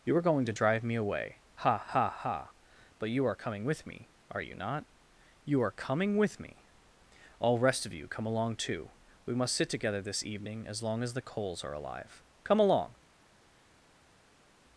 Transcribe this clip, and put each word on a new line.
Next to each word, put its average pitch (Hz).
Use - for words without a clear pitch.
"You 135
are 170
going 156
to 113
drive 113
me 117
away, 95
ha 113
ha 117
ha! 87
But 110
you 131
are 104
coming 104
with 151
me; -
are 101
you 73
not? 127
You 143
are 104
coming 190
with 208
me? -
All 120
rest 127
of -
you 90
come -
along, 113
too; -
we 120
must 123
sit -
together 107
this 95
evening 107
as 110
long 113
as 120
the 127
coals 95
are 71
alive. 67
Come 208
along!" 180